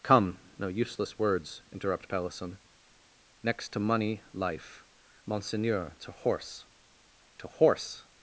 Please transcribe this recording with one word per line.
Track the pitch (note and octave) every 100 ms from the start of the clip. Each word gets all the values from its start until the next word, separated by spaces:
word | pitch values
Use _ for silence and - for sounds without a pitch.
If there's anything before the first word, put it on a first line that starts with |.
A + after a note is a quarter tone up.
"Come, | - C3 F#2+ - - -
no | G2
useless | F#2+ A#2 - G2+ -
words," | G#2+ F#2 D2+ - -
interrupt | F#2+ G2 F2 -
Pelisson. | F#2+ F2+ - F2+ F#2+ - - - - - - _ _
"Next | A#2 - -
to | -
money, | G#2+ A2+ G#2+ G#2+ -
life. | F#2+ F2+ D#2+ - - - - - -
Monseigneur, | - G#2+ - G#2+ A2+ G#2 D#2+ D#2
to | -
horse! | - - F#2+ - - - - - - - - - -
to | -
horse!" | - D#3 F#2+ - - - -